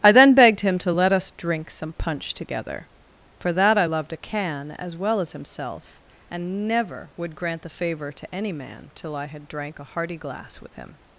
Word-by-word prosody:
I 210 - +12
then 265 +4 +11
begged 235 -6 +9
him 190 -2 +2
to 180 -1 0
let 180 +2 +4
us 190 0 +2
drink 165 -2 -4
some 160 0 -3
punch 160 -3 -5
together; - - -7 0.5
for 175 - -2
that 200 +5 +5
I 195 - +5
loved 160 -1 -2
a - - -6
can 155 -10 -5
as 175 -2 -9
well 205 +4 0
as 170 - -5
himself, - - -9 0.3
and 180 +4 -5
never 230 -3 -2
would 170 -2 -7
grant 165 -1 -5
the 165 - -12
favour 160 -3 -5
to 150 - -9
any 205 +2 -4
man 140 -6 -12
till 155 -2 -9
I 145 0 -6
had 150 0 -14
drank 150 0 -9
a 145 - -13
hearty 170 +3 -6
glass 145 -5 -10
with - - -19
him. - - -16
170 Hz, 210 wpm, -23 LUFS, 155-195 Hz, 0.5 s, I